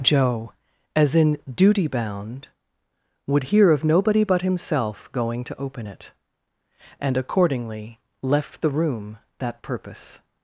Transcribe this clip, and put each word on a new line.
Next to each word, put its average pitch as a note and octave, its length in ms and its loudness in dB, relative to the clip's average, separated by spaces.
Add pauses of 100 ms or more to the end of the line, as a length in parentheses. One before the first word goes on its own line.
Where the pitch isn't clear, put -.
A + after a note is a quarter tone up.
Joe, B2+ 520 0 (420)
as D3+ 200 2
in D#3 220 4 (160)
duty F#3+ 340 4
bound, A2+ 640 -6 (760)
would C#3 180 2
hear G#3 260 4
of D3 120 2
nobody G3 400 2
but F3+ 180 0
himself D#3 720 -2
going A#2+ 340 -4
to - 140 -10
open B2+ 280 -8
it; - 260 -14 (880)
and C3 180 -2
accordingly A#2+ 840 -2 (220)
left C#3+ 400 -2
the D3+ 80 0
room B2 480 -4 (200)
that A#2+ 240 -6
purpose. - 580 -10 (240)